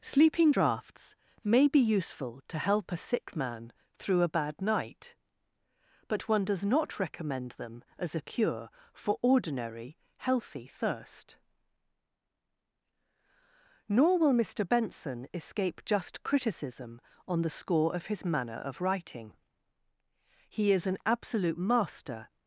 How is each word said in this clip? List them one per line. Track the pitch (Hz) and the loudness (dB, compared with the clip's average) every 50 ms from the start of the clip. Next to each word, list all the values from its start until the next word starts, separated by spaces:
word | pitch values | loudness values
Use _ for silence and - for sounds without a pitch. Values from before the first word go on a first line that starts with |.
| - | -12
Sleeping | - - 269 320 320 - - 330 311 | 0 4 6 6 6 6 6 4 6
draughts | 269 202 160 131 113 113 - - _ - - - - _ _ _ _ _ _ | 6 6 4 2 2 0 -6 -16 _ -20 -20 -20 -20 _ _ _ _ _ _
may | 208 214 254 285 | 4 6 6 6
be | 277 - 285 | 6 6 4
useful | 247 220 214 202 170 - - - 143 120 113 139 _ | 4 6 2 2 0 -2 -8 -8 -8 -8 -8 -12 _
to | - - | -8 -8
help | 151 - 185 202 214 185 - 180 | -4 0 2 2 2 0 -4 -8
a | |
sick | - - - - - _ - - | -8 -2 -2 -2 -2 _ -6 -4
man | 165 135 123 120 113 117 117 _ _ _ _ _ | -4 -4 -4 -4 -8 -12 -14 _ _ _ _ _
through | _ - - 190 180 175 | _ -2 0 2 2 2
a | 165 | 2
bad | - 165 147 147 151 - | 0 -2 -2 -2 -6 -4
night, | 185 208 220 175 113 117 - _ - - - _ _ _ _ _ _ _ _ _ _ _ _ _ _ _ _ _ _ | -2 0 0 -2 -2 -6 -12 _ -20 -20 -20 _ _ _ _ _ _ _ _ _ _ _ _ _ _ _ _ _ _
but | _ 220 202 - - | _ -4 -4 0 2
one | 220 208 196 | 2 2 2
does | 175 202 175 202 | 0 -2 0 0
not | 196 233 311 - - - - | 2 2 2 2 0 -4 -4
recommend | 190 - - - 156 151 139 131 127 123 - | -4 -6 -4 -8 -6 -4 -4 -4 -6 -8 -10
them | - 127 113 113 120 - _ _ - | -10 -12 -10 -10 -14 -18 _ _ -6
as | - - - | -6 -4 -4
a | 151 | -6
cure | - - - - 220 170 120 110 113 - _ - - _ _ | -6 -4 -2 0 0 0 0 -4 -8 -12 _ -20 -20 _ _
for | - - 208 - - | -6 -2 -2 -2 2
ordinary | - 247 262 254 - 170 143 127 117 117 113 117 117 135 - _ _ _ _ _ | 4 4 4 4 2 0 -4 -4 -6 -6 -8 -10 -12 -14 -14 _ _ _ _ _
healthy | - 254 262 247 - - - 135 117 | 0 0 0 0 0 -6 -12 -12 -12
thirst. | 139 - - 240 202 139 113 113 - - - - - - _ _ _ _ _ _ _ _ _ _ _ _ _ _ _ _ _ _ _ _ _ _ _ _ _ _ _ _ _ _ _ _ _ _ _ _ _ _ _ _ _ _ _ _ _ _ _ _ _ _ - | -12 -8 -4 -2 -2 -2 -4 -8 -14 -16 -16 -16 -18 -20 _ _ _ _ _ _ _ _ _ _ _ _ _ _ _ _ _ _ _ _ _ _ _ _ _ _ _ _ _ _ _ _ _ _ _ _ _ _ _ _ _ _ _ _ _ _ _ _ _ _ 2
Nor | 202 226 285 349 370 | 4 6 6 6 6
will | 339 320 294 254 | 6 6 6 6
Mister | 233 226 - - - 196 | 4 2 0 -2 -4 0
Benson | 175 240 240 233 185 - - - 143 123 120 127 - - | 2 2 2 2 0 -6 -8 -8 -6 -6 -6 -8 -8 -8
escape | 165 - - - - 190 185 - - - | -10 -10 -6 -4 -2 -2 -2 -4 -6 -2
just | - 214 196 - - - - _ | 0 0 0 0 -6 -14 -10 _
criticism | - 285 277 - 240 - - 151 127 - - 127 117 117 120 _ _ _ _ _ | 0 0 0 0 -2 -4 -4 -8 -8 -8 -10 -14 -14 -14 -16 _ _ _ _ _
on | - 180 165 | -2 0 0
the | 160 160 - | 0 0 -4
score | - - - 180 160 156 160 - | -6 -2 0 2 2 2 2 0
of | 175 - | -4 -4
his | - 214 185 - | -6 -6 -4 -2
manner | 175 160 139 120 117 113 123 | -2 -2 -2 -2 -4 -8 -8
of | - 135 131 - | -8 -8 -6 -4
writing. | 180 185 190 190 - - - 170 113 104 - _ _ _ _ _ _ _ _ _ _ _ _ _ _ _ _ _ _ _ _ _ _ _ | -2 -2 -2 -2 -6 -10 -12 -12 -14 -14 -18 _ _ _ _ _ _ _ _ _ _ _ _ _ _ _ _ _ _ _ _ _ _ _
He | - - 208 202 | -4 0 2 4
is | 196 185 - | 4 4 2
an | 190 190 - - | -2 -4 -2 0
absolute | - 233 - - - - 214 180 170 165 | -2 -2 0 -2 -4 -2 0 0 0 -2
master | 156 180 202 240 240 196 - - - - - 120 110 110 - _ _ _ | -2 0 0 2 0 0 -2 -6 -12 -10 -10 -10 -10 -12 -16 _ _ _